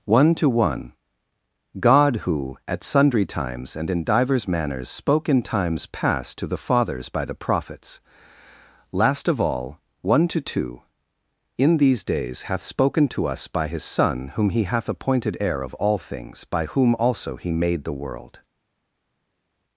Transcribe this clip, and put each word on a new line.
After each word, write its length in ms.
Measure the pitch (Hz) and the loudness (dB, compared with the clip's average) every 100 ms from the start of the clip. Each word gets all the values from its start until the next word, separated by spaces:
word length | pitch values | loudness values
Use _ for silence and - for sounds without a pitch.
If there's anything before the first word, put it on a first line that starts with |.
One 280 | - 113 151 | 4 6 6
to 140 | 160 147 | 4 2
one. 440 | 117 92 60 60 _ _ _ _ _ _ _ _ 95 | 4 2 0 -10 _ _ _ _ _ _ _ _ 0
God, 380 | 120 135 143 117 | 4 6 4 0
who, 320 | - 78 67 65 - | -2 -2 -4 -8 -6
at 160 | 90 | -6
sundry 420 | - 143 143 120 | 0 4 4 4
times 500 | 95 - 64 62 65 | 0 -2 -4 -6 -8
and 120 | 78 82 | -4 -2
in 160 | 87 | 0
divers 440 | 80 110 127 131 - | 2 2 2 0 0
manners, 420 | 85 76 65 62 | -2 -2 -4 -8
spoke 400 | - - 151 156 | -6 0 0 2
in 140 | 135 | 0
times 420 | - 107 87 80 | 2 0 0 -2
past 540 | - - 139 73 62 - | -6 -2 0 0 -4 -8
to 80 | 80 | -6
the 100 | 87 | -6
fathers 500 | - 123 101 64 64 | 0 0 0 -4 -6
by 140 | 78 | -4
the 120 | 69 | -4
prophets, 640 | 69 - 95 - 73 - - _ _ - - - - - _ _ | -6 0 0 -2 -14 -16 -18 _ _ -20 -20 -20 -20 -20 _ _
last 360 | 92 113 143 - | 2 2 2 -2
of 120 | 131 | 0
all, 400 | 82 64 64 78 _ _ | 0 -2 -6 -12 _ _
one 260 | 90 127 170 | 2 2 4
to 120 | - | 0
two. 400 | - 101 64 62 _ _ _ _ _ _ _ - | -2 -4 -4 -8 _ _ _ _ _ _ _ 0
In 180 | 143 165 | 2 4
these 260 | 139 123 | 4 2
days, 400 | - 80 64 64 | 0 -2 -2 -8
hath 200 | - 95 | -4 -4
spoken 460 | - - 139 156 147 | -2 0 2 4 2
to 180 | - 78 | 2 -2
us 200 | 67 - | -4 -4
by 200 | 87 78 | -2 -2
his 160 | 80 | -4
Son, 460 | - - 113 64 67 | -4 0 0 0 -4
whom 200 | - 104 | 0 2
he 140 | 107 | 2
hath 260 | 92 117 - | 0 -2 -2
appointed 480 | 95 - 131 113 87 | -4 0 0 0 -2
heir 240 | 101 71 | -2 -2
of 140 | 65 | -4
all 240 | - 104 104 | -2 0 0
things, 460 | - 65 58 - | -4 -10 -10 -14
by 200 | - 85 80 | -4 -2 0
whom 280 | 135 127 | 2 2
also 400 | 120 120 117 - | 4 0 0 -6
he 160 | 65 90 | -6 -2
made 320 | 82 87 85 | 0 0 0
the 160 | 71 69 | -4 -6
world. 400 | 69 60 60 - _ _ _ _ _ _ _ _ _ _ _ _ _ | -8 -10 -14 -20 _ _ _ _ _ _ _ _ _ _ _ _ _